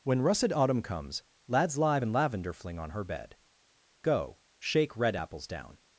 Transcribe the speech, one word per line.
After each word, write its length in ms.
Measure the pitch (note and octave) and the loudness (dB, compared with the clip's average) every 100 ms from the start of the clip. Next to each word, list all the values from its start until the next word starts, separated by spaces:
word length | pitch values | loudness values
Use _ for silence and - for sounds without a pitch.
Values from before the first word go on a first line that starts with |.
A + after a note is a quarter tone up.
When 200 | C3+ B2+ | 2 4
russet 280 | C#3 G#3 A3+ | 4 2 2
autumn 300 | D#3 C3+ B2 | 4 4 2
comes, 400 | - E2+ C#2 - _ _ - | -2 -6 -6 -10 _ _ 0
Lad's 300 | B2 F3 C#3 | 2 2 2
live 260 | D#3 C#3+ | 2 2
and 120 | A#2 | 2
lavender 400 | A#2+ D3+ G#2+ F2+ | 2 0 -2 -6
Fling 260 | - F2+ E2+ | -8 -10 -8
on 120 | D#2+ | -8
her 120 | G#2 | -8
bed. 320 | F#2 D#2 A1 - _ _ _ _ _ _ | -6 -8 -8 -20 _ _ _ _ _ _
Go, 380 | D#3 B2+ C2 - _ _ | 0 0 -2 -12 _ _
shake 360 | - D#3 D#3 | 0 2 0
red 220 | G#2+ A#2 | 0 0
apples 320 | F#2 D#2+ D2+ - | 0 -6 -10 -10
down. 320 | E2 A#1 - _ | -10 -12 -20 _